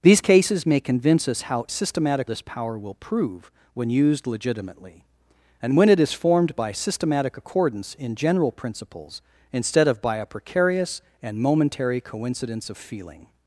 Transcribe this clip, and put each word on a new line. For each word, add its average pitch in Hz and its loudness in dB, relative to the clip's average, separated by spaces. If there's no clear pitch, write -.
These 196 8
cases 190 4
may 147 2
convince 135 2
us 123 -4
how 120 -6
systematic 143 -2
this 113 -8
power 113 -10
will 101 -12
prove 113 -6
when 120 -4
used 143 2
legitimately, 104 -8
and 127 2
when 196 8
it 196 8
is 151 4
formed 170 2
by 110 -4
systematic 143 -2
accordance 127 -4
in 117 -8
general 160 0
principles 92 -14
instead 139 2
of 117 0
by 110 -2
a 107 -6
precarious 180 -2
and 107 -8
momentary 135 0
coincidence 117 -8
of 104 -14
feeling. 85 -14